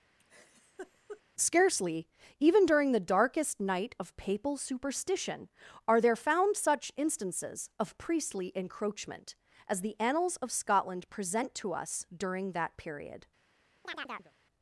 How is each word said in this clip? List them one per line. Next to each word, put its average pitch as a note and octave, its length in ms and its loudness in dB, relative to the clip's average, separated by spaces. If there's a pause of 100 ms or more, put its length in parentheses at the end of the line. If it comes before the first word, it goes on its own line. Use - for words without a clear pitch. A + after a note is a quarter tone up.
(1400)
Scarcely, F3+ 720 2 (300)
even F4 260 8
during D4 280 6
the A3+ 60 4
darkest G#3+ 640 2
night F#3+ 380 -2
of - 180 -10
Papal G#3 400 -4
superstition, C4 920 -6 (380)
are A3+ 140 6
there A#3 160 4
found F4+ 400 2
such - 420 0
instances - 840 -4
of - 200 -4
priestly C#4 560 -4
encroachment, F#3+ 800 -8 (340)
as G3 120 -2
the G#3 180 -6
annals D#4 380 0
of A#3+ 160 -6
Scotland F#3 580 0
present G#3 460 -4
to F#3+ 160 -6
us D3 340 -8 (100)
during F#3+ 360 -4
that E3 240 -4
period. - 500 -12 (1400)